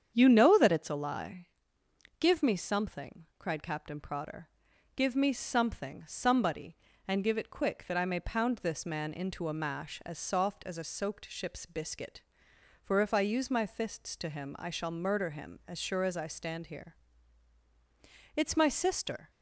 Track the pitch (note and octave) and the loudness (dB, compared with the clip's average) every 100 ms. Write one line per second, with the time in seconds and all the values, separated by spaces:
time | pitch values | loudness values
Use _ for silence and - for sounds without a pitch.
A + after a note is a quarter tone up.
0 | _ A#3 C4 A3+ C4+ G#4 A#3 E3 - D3 | _ 8 10 12 10 10 8 4 -2 -6
1 | D3 C#3 E2+ F3+ F3 _ _ _ _ _ | -4 -6 -8 -12 -18 _ _ _ _ _
2 | - _ E4 F4 C4+ F#3+ - G#3 G#3 - | -20 _ 2 4 2 0 0 -2 -2 -6
3 | - - E3 _ G3 D#3 F3 D3+ - D3 | -12 -16 -20 _ -6 -4 -4 -6 -6 -12
4 | - C#3+ D#3 - E3 _ _ _ _ - | -6 -8 -8 -12 -18 _ _ _ _ 0
5 | C4 B3+ C#4 B3 - B3 A#3 - C3+ D3+ | 0 2 0 0 0 2 2 -2 -10 -12
6 | D#3+ - B3 B3+ F#3+ - - - _ _ | -16 0 2 4 2 -2 -12 -18 _ _
7 | - G3 G3+ A3 - - C4 - - F3 | -2 0 2 0 -4 -2 -2 -2 -4 -2
8 | F#3 F3 - A3+ A#3+ A#3 E3+ D#3 E3+ D#3 | 0 -2 -2 0 0 0 -2 -4 -6 -6
9 | D3+ - F#3 - E3 D#3 D3+ C#3 D#3 - | -6 -4 -6 -4 -4 -4 -4 -6 -10 -12
10 | - E3 - F#3 G3 - - E3 D#3+ - | -12 -10 -4 0 0 -4 -10 -8 -10 -4
11 | G3+ G#3 - - - - - - - - | -4 -6 -12 -8 -8 -10 -10 -8 -8 -10
12 | - - _ _ _ _ _ _ - F#3+ | -12 -14 _ _ _ _ _ _ 0 0
13 | G#3 G#3 G3+ A#3+ C4 B3 G#3 - A3+ - | 2 2 0 -2 -2 -2 -2 -4 -6 -6
14 | - - D#3+ D3 C#3 - F3 - E3 E3+ | -14 -10 -8 -8 -10 -8 -8 -6 -6 -4
15 | F#3 G#3 F3 D3 D#2+ E2+ - F3 - F#3 | -2 0 -2 -6 -12 -16 -14 -10 -4 -2
16 | F#3 F3 D#3 - E3 E3 E3 D#3 E3 _ | 0 -2 -8 -8 -8 -8 -8 -12 -14 _
17 | _ _ _ _ _ _ _ _ _ _ | _ _ _ _ _ _ _ _ _ _
18 | - - - - D#4 - D4+ - F#4 - | -20 -20 -8 -2 0 2 2 2 0 0
19 | - B2+ - _ | -6 -8 -12 _